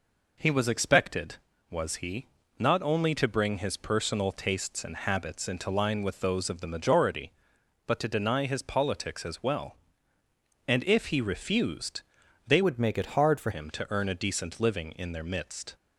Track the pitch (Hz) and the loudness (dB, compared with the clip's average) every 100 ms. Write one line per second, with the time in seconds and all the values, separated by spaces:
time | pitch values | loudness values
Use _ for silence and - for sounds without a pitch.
0 | _ _ _ _ 156 135 120 113 - 135 | _ _ _ _ 2 4 2 0 6 4
1 | - 90 82 - _ _ _ 85 80 - | 4 -6 -6 -14 _ _ _ -4 -4 -4
2 | 87 104 - _ _ _ 120 180 147 160 | -6 -6 -10 _ _ _ 2 2 2 2
3 | 160 151 127 107 104 101 98 - - 110 | 2 2 0 2 0 0 -4 -6 0 0
4 | - 107 98 - 98 95 - - - 82 | 0 0 -2 0 -2 -2 -4 -8 -10 -6
5 | - 95 82 - - 90 - 98 104 107 | -2 -2 -2 -8 -6 -4 -2 0 0 0
6 | 98 - 95 92 - 87 87 82 131 170 | -2 -2 0 0 -2 -6 -6 -4 4 4
7 | 120 73 - _ _ _ _ _ - 117 | 4 -2 -12 _ _ _ _ _ -4 -2
8 | 117 107 104 131 139 135 - 131 143 104 | 0 0 2 0 0 -4 -2 0 0 -2
9 | - - 85 80 123 139 69 - _ _ | -6 -8 -10 -4 -2 -2 -6 -16 _ _
10 | _ _ _ _ _ _ - 123 151 226 | _ _ _ _ _ _ 0 2 4 2
11 | - 147 104 90 - 214 139 78 - - | 2 0 0 -4 0 0 0 -4 -8 -10
12 | _ _ _ _ - 151 190 120 117 101 | _ _ _ _ 4 6 6 2 0 0
13 | 95 - 151 147 113 78 76 - - 101 | 0 4 4 4 0 -4 -8 -8 -2 0
14 | 98 92 101 - 87 - 113 95 80 - | 0 0 -2 -2 -6 0 0 0 -8 -8
15 | 87 82 80 92 - - - - _ | -6 -6 -4 -4 -4 -12 -14 -16 _